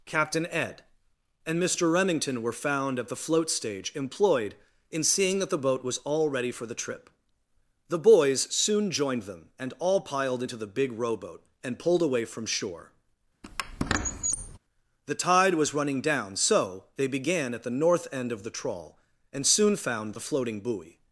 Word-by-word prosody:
Captain 160 +1 0
Ed 165 -2 -4 0.6
and 160 +1 -1
Mister 170 -1 +2
Remington 160 -8 +1
were 120 +1 -2
found 135 +1 -2
at 120 - -6
the - - -7
float 160 0 0
stage 100 - -2
employed 415 - +1 0.3
in 160 -1 -4
seeing 195 +4 +4
that 185 - -2
the 180 - 0
boat 130 -3 -1
was 125 -1 -2
all 155 +2 0
ready 125 -3 -2
for 120 - -9
the 120 +1 -10
trip. - - -8 0.8
The 175 - -1
boys 140 - +7
soon 210 -2 +3
joined 135 -5 -1
them 85 -5 -15
and 130 0 -8
all 190 +4 +2
piled 135 -7 -3
into 125 -1 -6
the 110 -1 -8
big 130 +5 -2
rowboat 115 0 -6 0.2
and 125 -2 -7
pulled 175 +1 +2
away 125 -7 +1
from 110 -1 -10
shore. - - -4 2.1
The 145 - -3
tide 180 +3 +5
was 150 -3 +1
running 145 -3 -1
down 125 -11 -1
so 95 +1 +3
they 135 -1 0
began 140 -1 -1
at 115 - -10
the - - -6
north 165 +6 +2
end 125 -3 -5
of 105 -4 -8
the - - -9
trawl - - -8 0.3
and 140 0 -6
soon 210 +7 +7
found 110 - -4
the 115 - -12
floating 115 -4 -3
buoy. 120 +3 -7
140 Hz, 175 wpm, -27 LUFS, 120-165 Hz, 2.1 s, boys